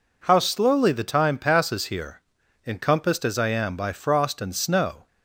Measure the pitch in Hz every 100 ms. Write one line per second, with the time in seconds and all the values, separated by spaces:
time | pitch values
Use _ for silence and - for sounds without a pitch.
0 | _ _ - 185 - - 233 277 233 117
1 | - 147 156 135 143 165 156 104 - 92
2 | 73 - _ _ _ _ - 110 - 156
3 | 175 160 120 107 113 113 104 90 101 92
4 | - 147 143 - 98 90 - 185 123 -
5 | _ _